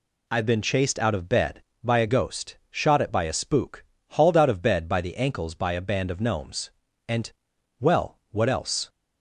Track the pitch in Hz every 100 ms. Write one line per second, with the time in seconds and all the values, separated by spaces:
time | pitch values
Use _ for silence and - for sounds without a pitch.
0 | _ _ _ 117 113 110 - 135 135 -
1 | 110 101 87 120 76 - _ _ 113 120
2 | 110 127 76 - - - _ - 156 147
3 | 117 101 80 - - 139 - - _ _
4 | _ - 160 165 147 92 110 90 82 92
5 | 87 95 135 113 82 80 90 87 95 98
6 | 92 90 117 82 69 - - _ _ _
7 | - 117 - _ _ _ _ _ 135 151
8 | 78 _ _ 104 113 113 - - - _
9 | _ _